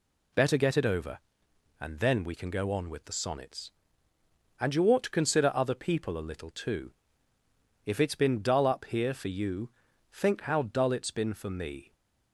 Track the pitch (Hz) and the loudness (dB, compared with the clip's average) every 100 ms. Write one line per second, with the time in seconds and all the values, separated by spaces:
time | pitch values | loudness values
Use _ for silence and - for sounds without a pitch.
0 | _ _ _ - 139 143 135 147 127 92 | _ _ _ 2 2 4 4 2 2 0
1 | 69 64 _ _ _ _ _ _ 76 76 | -2 -12 _ _ _ _ _ _ -10 0
2 | 120 123 85 85 92 95 98 98 87 78 | 2 2 -2 -6 -6 -2 -2 -2 -4 -10
3 | - - 95 73 65 - - _ _ _ | -8 -6 -6 -8 -10 -14 -14 _ _ _
4 | _ _ _ _ _ _ 127 143 190 254 | _ _ _ _ _ _ 0 4 6 4
5 | - 175 156 156 143 131 131 127 - 165 | 2 0 4 4 4 2 0 0 0 0
6 | - 80 80 78 80 - - 92 62 _ | 0 -6 -6 -10 -12 -8 -4 -4 -6 _
7 | _ _ _ _ _ _ _ _ - 104 | _ _ _ _ _ _ _ _ -6 0
8 | 151 - 139 120 101 131 135 127 - 117 | 0 2 2 2 2 4 4 0 -4 -2
9 | 120 135 98 92 101 92 117 _ _ _ | -2 -4 -6 -4 -4 -4 -8 _ _ _
10 | _ - 202 202 - 156 120 131 131 127 | _ -2 0 0 -2 -2 0 0 0 0
11 | - - 110 101 104 92 80 69 - _ | -4 -4 -4 -4 -6 -6 -6 -10 -16 _
12 | _ _ _ | _ _ _